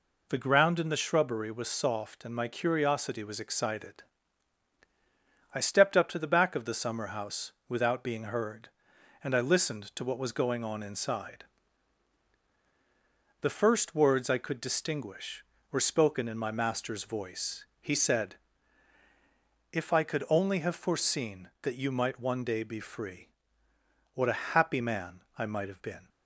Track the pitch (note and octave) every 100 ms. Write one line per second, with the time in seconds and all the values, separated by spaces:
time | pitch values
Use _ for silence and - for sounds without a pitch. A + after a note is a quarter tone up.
0 | _ _ _ C3 B2+ C#3 E3 E3+ D#3+ D3+
1 | - D#3+ C#3+ A2+ G#2+ A2+ A#2 - C#3 A2+
2 | G#2+ - A#2 A#2 A#2+ - E3+ D#3+ C#3+ C#3+
3 | - A2+ G#2 G#2 G#2+ - A#2 G#2+ G2 -
4 | - _ _ _ _ _ _ _ _ _
5 | _ _ _ _ _ C3+ - - G3 F#3
6 | E3+ E3+ D3+ E3+ F#3 C#3+ A#2+ A2 A#2+ A2+
7 | G#2 G#2+ G#2 - - _ _ B2 A#2+ B2
8 | B2 A2 A2 A#2 G#2+ A2 - _ _ _
9 | - _ C#3 B2+ B2+ F3+ - A2 G#2 -
10 | B2+ B2+ C3 - B2 A#2+ A2+ G#2+ G#2 G#2
11 | - A2+ F#2+ - - _ _ _ _ _
12 | _ _ _ _ _ _ _ _ _ _
13 | _ _ _ _ C#3+ - G#3 A#3 - D3+
14 | C#3+ C3 B2 B2+ - C3 B2 - - D3+
15 | A2 F#2 - - _ _ _ C3+ - -
16 | D3+ D3 A#2 A2+ A2 A2 A#2 A2 - G#2
17 | - A2+ F#2+ - - - - _ - C#3+
18 | - A#2+ G#2 - _ _ _ _ _ _
19 | _ _ _ _ _ _ _ E3 - D#3+
20 | D3+ D3 C3+ D#3+ G3 F#3+ D#3+ E3 - E3+
21 | - D#3 A2+ F#2 F#2 _ - B2 C3+ B2+
22 | B2 B2+ B2 B2+ A#2+ A2 A2 A2 - -
23 | G2+ F2+ - _ _ _ _ _ _ _
24 | _ - B2 G#2+ - E3 D#3+ C3+ A#2 G#2+
25 | F2+ F2+ _ - A2 G#2+ G2+ F#2+ A2 F#2
26 | - _